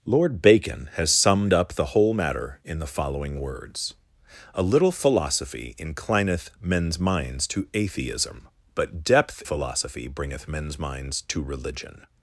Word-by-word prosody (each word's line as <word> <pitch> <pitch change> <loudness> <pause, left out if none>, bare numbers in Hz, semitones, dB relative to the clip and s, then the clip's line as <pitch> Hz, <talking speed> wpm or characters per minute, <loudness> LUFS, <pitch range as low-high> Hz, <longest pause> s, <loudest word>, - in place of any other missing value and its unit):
"Lord 145 - +2
Bacon 105 +4 +6
has 80 -1 +2
summed 100 +3 +6
up 90 +1 +2
the - - -2
whole 110 +1 +5
matter 85 -10 -3
in 80 -1 -8
the 80 - -7
following 70 0 -5
words: 65 -1 -7 0.6
'A 95 - 0
little 185 - +5
philosophy 75 - 0
inclineth 90 +3 -1
men's 85 -2 -1
minds 75 -8 -1
to 95 +6 -4
atheism; 90 -11 -3 0.2
but 85 -2 -4
depth - - +4
philosophy - - -4
bringeth 70 +1 -8
men's 75 0 -7
minds 70 -2 -5
to 80 - -4
religion.'" 70 -2 -10
80 Hz, 135 wpm, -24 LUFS, 70-95 Hz, 0.6 s, Bacon